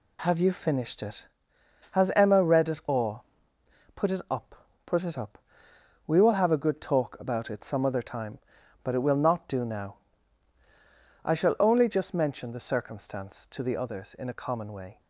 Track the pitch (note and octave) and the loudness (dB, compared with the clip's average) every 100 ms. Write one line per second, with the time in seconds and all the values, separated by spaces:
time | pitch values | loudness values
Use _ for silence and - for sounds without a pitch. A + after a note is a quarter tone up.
0 | _ - F3 E3+ F#3 F3+ - C3+ A#2+ - | _ -4 -2 2 2 0 -2 -2 -2 -6
1 | G#2 - - _ _ _ _ _ _ F#3+ | -8 -10 -18 _ _ _ _ _ _ 0
2 | F#3+ - G3+ G3 E3+ E3 D#3 D3+ - C3 | 2 4 6 6 6 4 4 -4 0 0
3 | A2+ G#2 _ _ _ _ _ _ _ - | 0 -4 _ _ _ _ _ _ _ -4
4 | F#3+ F#3 - - _ - _ _ - F3 | -2 -2 -4 -6 _ -20 _ _ -4 -2
5 | F3+ C3+ G#2 _ _ _ - - _ _ | -2 -6 -10 _ _ _ -20 -20 _ _
6 | - D#3+ A3+ G3 F3+ D#3 D#3 D3 - C3+ | 0 4 6 4 2 2 0 -2 0 0
7 | A#2+ - C3 A2+ A#2 A2 - C3+ C3+ B2+ | 0 -8 -6 -4 -4 -10 -4 -2 0 -2
8 | - A#2+ A2 A#2 _ _ _ _ - B2+ | -6 -8 -10 -12 _ _ _ _ -4 0
9 | C#3 C#3 D#3+ F3 - C3 A#2 G#2+ G2 - | 2 4 2 2 -2 -4 -2 -6 -8 -14
10 | _ _ _ _ _ _ _ _ _ _ | _ _ _ _ _ _ _ _ _ _
11 | _ _ - D#3+ F3 - G#3+ A#3+ A#3+ G3 | _ _ -2 2 2 4 2 4 4 2
12 | F#3 F3 D3 - A#2 B2 - B2+ - A2 | -2 -2 -2 -2 -10 -6 -2 -2 -4 -12
13 | - G2+ F#2+ - - - B2+ G#2 A#2+ G2+ | -10 -10 -10 -12 -10 -6 -4 -4 -4 -8
14 | F#2+ - B2+ A#2+ - A#2+ G#2 G2+ F#2 - | -12 -10 -10 -8 -8 -6 -8 -10 -14 -16